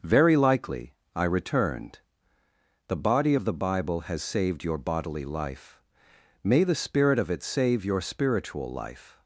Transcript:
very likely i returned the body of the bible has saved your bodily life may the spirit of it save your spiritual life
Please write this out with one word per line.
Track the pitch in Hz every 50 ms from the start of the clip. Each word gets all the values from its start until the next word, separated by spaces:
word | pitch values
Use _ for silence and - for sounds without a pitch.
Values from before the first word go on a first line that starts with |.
| -
very | 82 104 131 160 170 160
likely | 147 139 131 135 127 - - 69 62 60 64 _ _ _ _ _
i | 82 87
returned | 87 87 92 87 - - 135 107 80 65 57 57 58 - - _ _ _ _ _ _ _ _ _ _ _ _ _ _ _ _ _
the | - 98
body | 78 - 107 117 135 147 151 143
of | 131 95
the | 95 87 76
bible | - 92 95 95 85 78 85 85
has | 80 - 87 78
saved | - - - 107 95 92 87 73 -
your | 82 80
bodily | 76 67 87 82 80 73 82 73 76 69
life | 67 76 78 76 69 65 - - - - _ _ _ _ _ _ _ _ _ _ _ _ _ -
may | 95 120 151 185
the | 180 165
spirit | - - - - 143 143 143 139
of | 117 95 78
it | 90 76
save | - - - 139 131 123 120 110 90
your | 101 98 92
spiritual | 90 - - - 143 135 120 98 - - - 76 67 62
life | 64 64 55 57 62 - - - - _ _